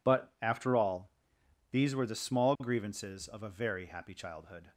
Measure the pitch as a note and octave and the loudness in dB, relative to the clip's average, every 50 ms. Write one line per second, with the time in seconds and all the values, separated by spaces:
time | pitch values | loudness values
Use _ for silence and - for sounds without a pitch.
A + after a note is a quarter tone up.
0 | _ C3 C3 C3 - - _ _ A2+ A2+ A2+ - - B2+ B2+ A#2+ G#2+ G2 F#2 F2+ | _ 6 6 6 4 -8 _ _ 0 0 0 0 2 2 4 4 4 4 0 -2
1 | F#2+ - _ _ _ _ _ _ _ _ _ _ _ _ - B2+ C#3 C#3+ C3+ C3+ | -8 -14 _ _ _ _ _ _ _ _ _ _ _ _ 2 2 2 2 2 -2
2 | B2+ G#2+ A2 - - - C3 B2 B2 C3 C#3+ - B2+ A#2+ A#2+ A#2 G2+ G#2 G2+ - | -2 -2 -4 -6 -4 0 2 4 4 4 4 2 0 -2 -2 0 -2 -4 -8 -8
3 | - G2 F#2+ F#2+ - - A2 G#2 A2 G#2 F2+ F2+ A#2+ A2+ G2 F#2 F2+ E2+ F2+ F2 | -10 -10 -10 -10 -12 -12 -12 -12 -12 -12 -6 -2 -2 -2 -2 -4 -8 -10 -12 -12
4 | D#2+ - F#2 - - F2 E2 D#2 D#2+ E2+ F#2+ E2+ E2 E2+ _ | -12 -12 -14 -12 -12 -10 -10 -12 -14 -14 -18 -18 -18 -20 _